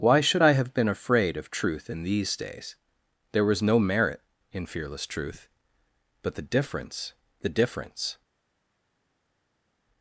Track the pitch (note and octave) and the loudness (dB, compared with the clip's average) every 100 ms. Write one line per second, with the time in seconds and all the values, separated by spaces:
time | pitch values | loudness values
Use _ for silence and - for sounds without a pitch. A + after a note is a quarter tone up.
0 | A2 C#3+ D3 F3+ D#3+ C3+ B2 - A2 G2 | 6 6 4 4 4 4 0 0 0 -2
1 | - A#2+ F#2 D#2 - - F#2+ D2+ - E2+ | 2 2 2 -2 -8 -4 -2 -2 -8 -6
2 | E2+ G#2 F#2 - - - - - _ _ | -2 -2 -2 -6 -8 -12 -16 -18 _ _
3 | _ _ _ G#2+ G#2 G2 G#2 A#2 G2 G2+ | _ _ _ 0 2 2 4 4 4 2
4 | F#2+ - _ _ _ F#2+ E2+ E2+ C#2+ C#2+ | 0 -4 _ _ _ -10 -8 -8 -8 -10
5 | - - C#2+ - - _ _ _ _ _ | -8 -6 -8 -10 -20 _ _ _ _ _
6 | _ _ - - D2+ C3+ C#3 D2+ A#1+ - | _ _ -8 -6 -2 -2 -2 -8 -10 -12
7 | - _ _ _ G2 D#2 A#2+ - - - | -12 _ _ _ -4 0 0 -2 -12 -10
8 | - - _ _ _ _ _ _ _ _ | -10 -10 _ _ _ _ _ _ _ _
9 | _ _ _ _ _ _ _ _ _ _ | _ _ _ _ _ _ _ _ _ _